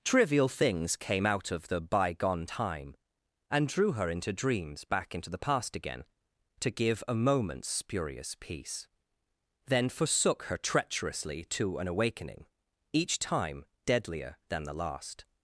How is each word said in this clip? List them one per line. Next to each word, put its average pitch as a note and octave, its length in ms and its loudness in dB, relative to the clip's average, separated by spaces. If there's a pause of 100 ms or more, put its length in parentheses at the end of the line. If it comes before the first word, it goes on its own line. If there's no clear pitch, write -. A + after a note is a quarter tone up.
Trivial C#3+ 460 6
things F2+ 460 2
came G2 300 2
out G#2 260 2
of E2+ 180 -4
the F2 140 0
bygone F2+ 680 0
time, D2+ 500 -4 (560)
and D3 180 4
drew G3 240 2
her G2 160 0
into F2 240 -2
dreams F#2+ 520 -2
back F#2 300 -2
into F2 160 -8
the F2+ 80 -4
past C#3 360 -2
again C2+ 300 -8 (560)
to A#2+ 100 0
give A2+ 360 2
a B2 80 0
moment's A2+ 540 2
spurious C#2+ 680 -4
peace; - 500 -10 (800)
then B2+ 220 2
forsook - 560 0
her F2+ 120 -4
treacherously - 880 -4
to F#2 340 -2
an F#2 80 -2
awakening, F#2 600 -2 (460)
each D#3+ 260 2
time D#2 460 -2 (200)
deadlier E2 520 0 (120)
than D#2+ 140 -4
the C#2+ 100 -6
last. D#2 520 -6 (180)